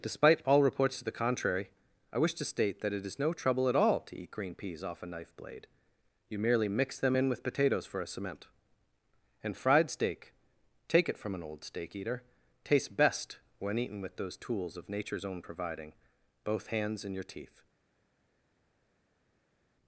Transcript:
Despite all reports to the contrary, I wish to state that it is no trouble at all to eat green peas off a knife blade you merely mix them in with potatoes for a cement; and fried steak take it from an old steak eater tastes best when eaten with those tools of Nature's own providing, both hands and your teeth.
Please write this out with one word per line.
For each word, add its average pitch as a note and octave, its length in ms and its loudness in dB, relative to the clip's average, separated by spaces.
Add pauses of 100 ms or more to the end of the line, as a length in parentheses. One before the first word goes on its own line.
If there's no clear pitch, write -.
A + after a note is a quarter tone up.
Despite D3+ 460 4
all C#3+ 160 8
reports C3+ 340 2
to - 60 -12
the - 80 -4
contrary, G2+ 580 0 (420)
I A2+ 60 -2
wish D#3+ 180 2
to C#3+ 100 -4
state G2+ 360 0
that G2+ 120 0
it G2+ 120 -4
is G2 140 -6
no D3+ 140 0
trouble C3 360 2
at A#2+ 60 0
all E3+ 260 4
to - 160 -12
eat F2+ 140 -10
green F#2 240 -6
peas F2 280 -6
off F2 200 -6
a - 20 -8
knife E2+ 320 -10
blade - 300 -12 (600)
you G#2 120 -4
merely A2 300 4
mix A#2 280 0
them C3 200 2
in C3 120 2
with B2+ 140 -2
potatoes B2 460 2
for F#2+ 120 -4
a F2 60 -4
cement; F#2 400 -8 (1000)
and G#2+ 140 -4
fried D3 320 4
steak - 420 -4 (560)
take F3 220 4
it - 80 -6
from G2 180 -6
an E2+ 80 -8
old D#2 200 -10
steak E2+ 320 -8
eater G#2+ 260 -4 (420)
tastes C#3+ 240 4
best - 500 0 (200)
when G2+ 200 -2
eaten A2+ 220 -4
with F#2+ 180 -8
those F#2 180 -6
tools F#2 400 -4
of F2 140 -12
Nature's G2+ 340 -4
own F#2 180 -6
providing, E2 540 -8 (500)
both G#2+ 220 -2
hands G#2+ 380 -2
and G2 100 -6
your F#2+ 100 -6
teeth. - 380 -16 (2250)